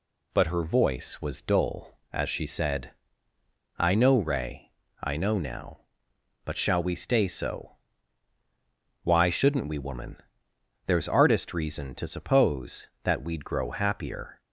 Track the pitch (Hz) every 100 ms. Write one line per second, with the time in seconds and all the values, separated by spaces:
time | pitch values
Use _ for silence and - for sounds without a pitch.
0 | _ _ _ - 85 87 82 123 90 64
1 | - - 76 - - 101 67 - - _
2 | _ - 73 - 76 - 78 69 - _
3 | _ _ _ _ _ _ _ - 85 101
4 | 127 131 78 69 60 - _ _ _ _
5 | - 73 98 107 69 55 - - _ _
6 | _ _ _ _ - - - 90 85 85
7 | - 120 98 - 64 50 - _ _ _
8 | _ _ _ _ _ _ _ _ _ _
9 | - 85 90 - 135 139 73 76 67 64
10 | 55 - _ _ _ _ _ _ - 87
11 | 80 117 147 110 - 87 78 - 69 64
12 | 82 - - 135 104 69 62 - - _
13 | - 76 69 82 - 71 64 - 101 104
14 | 67 50 55 - _